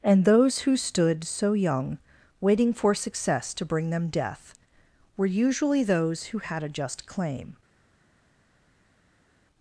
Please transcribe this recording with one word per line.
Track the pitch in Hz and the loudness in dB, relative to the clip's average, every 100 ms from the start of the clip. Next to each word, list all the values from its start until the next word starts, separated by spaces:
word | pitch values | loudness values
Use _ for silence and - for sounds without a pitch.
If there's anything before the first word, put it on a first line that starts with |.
And | 214 196 | 6 6
those | 185 226 262 - | 8 6 4 2
who | - 262 | 0 0
stood | - - 165 160 | 0 2 2 0
so | 165 - 202 | -6 -4 -2
young | 208 180 131 143 147 _ _ _ _ | 0 0 0 -4 -8 _ _ _ _
waiting | 196 214 240 | 2 4 2
for | 226 208 | 2 0
success | 202 226 - - 135 - | 0 -4 -6 -2 -2 -4
to | - | -10
bring | 165 160 165 | -4 -4 -2
them | 170 170 | -4 -2
death | 156 113 - - - _ _ _ _ _ | -4 -4 -8 -20 -20 _ _ _ _ _
were | - 190 | -2 0
usually | 190 254 254 294 285 | 2 0 0 0 0
those | 208 170 165 165 | 2 2 0 -4
who | - 220 | -8 -10
had | - 160 | -8 -8
a | 151 | -8
just | 151 135 - | -6 -8 -8
claim. | - - 170 131 - - _ _ _ _ _ _ _ _ _ _ _ _ _ _ _ _ _ _ _ _ | -10 -6 -6 -6 -12 -20 _ _ _ _ _ _ _ _ _ _ _ _ _ _ _ _ _ _ _ _